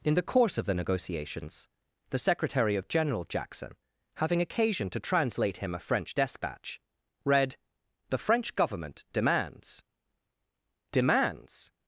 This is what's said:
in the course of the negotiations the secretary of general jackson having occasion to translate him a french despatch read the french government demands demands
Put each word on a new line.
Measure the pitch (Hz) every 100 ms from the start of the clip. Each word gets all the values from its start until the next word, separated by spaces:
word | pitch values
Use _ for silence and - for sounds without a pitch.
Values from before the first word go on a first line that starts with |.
in | 156
the | 156
course | - 254 226 -
of |
the | 98
negotiations | 90 87 92 - 82 76 - 78 - - _ _ _ _
the | 131
secretary | - 170 151 139 110
of | 101 -
general | 160 156 107
jackson | 85 90 - - - - _ _ _
having | - 156 170
occasion | 175 - 226 208 95
to | 113
translate | - 180 135 - 107 92
him | 95
a | 87
french | - 113 82
despatch | - 135 - 71 - - - _ _ _ _
read | 139 139 135 - _ _ _ _ _
the | 131
french | - 233 226
government | - 170 92 76 - -
demands | 110 120 165 85 - - - _ _ _ _ _ _ _ _ _ _ _
demands | 131 127 208 156 71 58 - - _